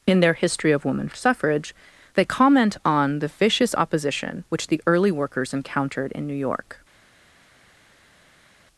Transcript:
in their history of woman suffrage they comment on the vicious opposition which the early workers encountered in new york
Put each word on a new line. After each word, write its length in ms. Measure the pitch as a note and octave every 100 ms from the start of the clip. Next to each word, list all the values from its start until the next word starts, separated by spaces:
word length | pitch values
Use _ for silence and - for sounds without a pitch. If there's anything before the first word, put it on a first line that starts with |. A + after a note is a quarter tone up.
| -
in 120 | F#3
their 140 | E3+
history 380 | E3 F3 - D#3
of 120 | C#3+
woman 280 | C#3 C#3 D3
suffrage 640 | - B3 B3 D3+ D3+ - - - _ _
they 100 | -
comment 520 | F3+ - C4 C#4 A3 -
on 340 | D#3+ D3 C#3 D3
the 80 | D3
vicious 480 | - G#3 - A#3+ -
opposition 680 | - D#3+ C#3+ - - - -
which 180 | E3 -
the 140 | D#3+ -
early 240 | F3 G3+
workers 420 | D3+ C#3+ - B2+
encountered 580 | C#3 - C#3+ C#3 - C3+
in 120 | - D3
new 120 | C#3
york 420 | C3 - _ - _ _ _ _ _ _ _ _ _ _ _ _ _ _ _ _ _ _ _